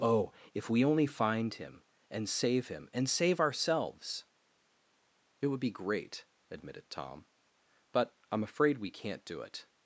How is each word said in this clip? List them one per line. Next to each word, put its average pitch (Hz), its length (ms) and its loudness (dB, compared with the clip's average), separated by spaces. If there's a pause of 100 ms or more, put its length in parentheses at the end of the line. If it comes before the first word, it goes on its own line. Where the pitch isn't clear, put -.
Oh, 113 320 4 (200)
if - 160 -6
we 117 140 6
only 151 220 6
find 113 480 0
him, - 300 -14 (260)
and 107 180 -4
save 123 400 2
him 76 260 -10
and 127 160 0
save 175 300 2
ourselves!" 151 840 -2 (1160)
"It 139 60 2
would 135 120 0
be 127 120 0
great!" 95 540 -4 (240)
admitted 73 400 -14
Tom. 71 380 -10 (640)
"But - 260 0 (140)
I'm 107 120 0
afraid 147 340 2
we 101 140 -6
can't - 340 -10
do 78 160 -8
it. - 260 -14 (180)